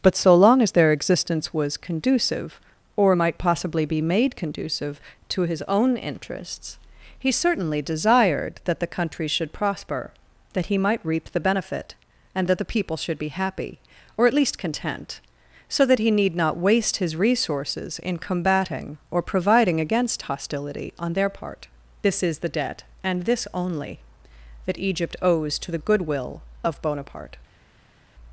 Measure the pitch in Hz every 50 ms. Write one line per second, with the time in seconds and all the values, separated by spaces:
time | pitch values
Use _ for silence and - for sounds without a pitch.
0 | - 190 - - - 190 175 175 190 220 254 269 233 190 - 175 160 156 151 147
1 | - - 180 170 - - 170 156 - - - 156 147 143 - - - - 170 156
2 | - 262 269 240 - - - - - 151 - - _ _ _ _ _ _ _ -
3 | 202 196 185 175 170 170 165 - - 180 170 - - 170 156 160 156 151 160 156
4 | 160 160 175 208 254 269 - - 180 151 151 - 156 156 - - 147 147 143 -
5 | - - - _ _ _ - 196 180 165 165 151 - - 202 202 240 262 247 -
6 | - 151 120 - - - - - 175 - - - - - - - - - - -
7 | - - - - - 269 - - - 349 339 240 180 156 151 151 143 160 160 156
8 | 165 214 233 254 226 185 147 - - - - - - - 165 - 170 - - -
9 | 170 156 - - 160 151 - - 170 151 - - 214 202 196 - - - 151 127
10 | - - _ _ _ _ _ _ _ _ - 190 170 - 202 196 190 202 226 226
11 | - 160 160 160 _ - _ 170 151 185 196 196 - - - 135 - - - _
12 | _ _ _ _ _ _ _ 190 180 175 185 - 170 - - 226 190 - 160 156
13 | - - 160 147 151 151 - 180 190 190 - - 127 - - _ _ _ - -
14 | - - _ - 240 240 247 294 277 - - - - 165 151 - - 160 - -
15 | - - - - _ _ _ _ _ _ _ - _ _ - - 277 233 254 240
16 | 214 226 214 208 202 190 165 175 165 156 - - 170 196 220 233 214 - - -
17 | 185 165 156 160 190 240 254 - - - 151 139 143 - - - - - - -
18 | - 185 180 165 - - 185 175 170 190 190 190 190 - 156 131 - - 151 -
19 | _ _ - 175 - - - 190 170 196 220 240 233 190 165 160 160 156 220 233
20 | 247 226 - - - - 139 - - - - 139 143 143 143 147 143 - _ -
21 | 170 170 170 190 196 196 196 - - 143 - - - _ - - - - - -
22 | - 202 185 - 185 170 156 - - 160 - 160 139 123 - - - - - -
23 | - 190 180 180 175 220 240 233 - - - 180 180 185 175 151 135 - - -
24 | - - - _ - - - - - - - - - - 185 - 196 196 180 -
25 | 170 165 - - - 185 170 160 156 151 143 - - - 165 156 151 - 214 208
26 | 175 151 147 139 127 139 139 143 - - - - - 170 156 - - 156 147 143
27 | 135 - - - 71 - - - - _ _ _ _ _ _ _ _ _ _ _
28 | _ _ _ - - -